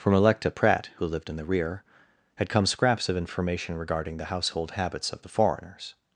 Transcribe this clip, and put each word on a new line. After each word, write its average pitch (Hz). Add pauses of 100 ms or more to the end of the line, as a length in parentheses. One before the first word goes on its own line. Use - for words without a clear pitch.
From 101
Electa 101
Pratt, 95
who -
lived 80
in 80
the 78
rear, 90 (540)
had 104
come 104
scraps 120
of 90
information 87
regarding 80
the 80
household 82
habits 87
of -
the -
foreigners. - (220)